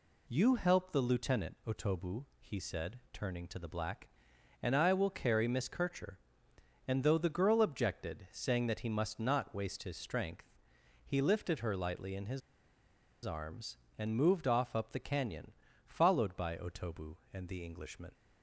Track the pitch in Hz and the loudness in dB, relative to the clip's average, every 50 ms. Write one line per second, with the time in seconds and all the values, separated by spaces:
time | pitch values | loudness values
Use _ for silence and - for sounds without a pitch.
0 | _ _ _ _ _ - 120 135 202 254 262 220 - 175 185 185 180 - - 139 | _ _ _ _ _ -2 2 4 6 6 4 4 6 6 6 6 4 2 0 2
1 | 123 120 127 123 - - 131 113 82 - - _ _ 113 104 - - 104 95 87 | 4 4 2 2 2 0 0 0 0 -4 -6 _ _ -4 -4 -2 0 0 0 0
2 | 95 90 92 120 143 _ _ _ - - 107 95 - - - 82 80 92 117 123 | -2 -4 -4 -4 -8 _ _ _ -10 -6 -6 -6 -6 -4 -4 -4 -4 -4 -6 -10
3 | - _ - - 107 95 90 87 87 82 - 90 85 80 87 85 82 82 104 - | -18 _ -10 -6 -6 -4 -4 -6 -8 -8 -8 -8 -8 -6 -4 -4 -4 -4 -6 -8
4 | - - _ _ _ - - - - _ - _ - 123 131 143 160 180 190 190 | -12 -20 _ _ _ -20 -20 -20 -20 _ -14 _ -2 0 2 4 4 4 4 2
5 | 196 196 190 - - 131 113 110 113 120 123 131 - - - - 175 175 - - | 0 -2 -2 -2 0 2 4 4 2 2 0 -2 -2 -4 -4 -4 -4 -4 -4 -10
6 | - - 92 - _ _ _ _ _ _ _ - - _ _ _ _ - 131 135 | -12 -12 -14 -16 _ _ _ _ _ _ _ -20 -20 _ _ _ _ 0 0 2
7 | 127 151 160 160 160 165 - 180 185 208 226 226 220 180 135 - 123 98 - - | 4 4 4 4 4 0 2 2 4 4 6 4 4 2 2 0 0 0 0 -2
8 | - 85 85 - 90 - - - - - 123 120 120 117 110 - - 117 110 107 | -6 -8 -8 -8 -14 -16 -12 -6 0 2 2 2 2 2 0 0 -2 -2 0 0
9 | 107 - - - 113 123 143 139 107 - - 101 101 92 - - - 95 82 - | 0 -2 -2 -2 0 2 2 0 -2 -2 -4 -2 -2 -2 -4 -6 -8 -8 -8 -8
10 | - - - 123 98 82 80 - - - - - _ _ _ _ _ - - - | -8 -4 -2 -2 -2 -2 -6 -10 -16 -20 -20 -20 _ _ _ _ _ -20 -20 -20
11 | _ - 139 135 135 156 208 208 - - 165 - 113 113 101 92 90 90 90 - | _ -2 0 2 2 2 2 0 0 -4 -2 0 0 -2 0 0 0 -2 -2 -4
12 | - 98 95 98 98 104 131 135 _ _ _ _ _ _ _ _ _ _ _ _ | -6 -6 -6 -6 -4 -6 -6 -8 _ _ _ _ _ _ _ _ _ _ _ _
13 | _ _ _ _ - 107 82 78 78 78 90 107 110 - - - _ _ _ - | _ _ _ _ -6 -6 -4 -4 -4 -6 -8 -8 -10 -12 -12 -14 _ _ _ -4
14 | 107 110 110 113 143 170 196 170 147 135 120 120 127 - - 113 110 - - 131 | -2 0 2 4 4 4 4 2 2 2 2 2 2 0 -2 -4 -4 -2 -6 -8
15 | - - 139 143 131 107 82 73 - - - - - - - - _ - - - | -4 -2 -2 -2 -2 -2 -4 -8 -10 -14 -18 -20 -20 -20 -20 -20 _ -20 2 4
16 | 160 185 190 143 110 95 - - 87 82 85 85 87 87 - - 92 87 78 - | 4 6 6 4 2 0 0 -2 -2 -2 -2 -4 -6 -8 -6 -6 -6 -6 -6 -8
17 | 80 78 78 - _ _ - 95 92 87 92 90 85 85 82 85 78 - - - | -10 -12 -12 -16 _ _ -10 -10 -8 -6 -8 -8 -8 -8 -8 -10 -10 -12 -10 -12
18 | 85 85 - _ _ _ _ _ | -14 -14 -14 _ _ _ _ _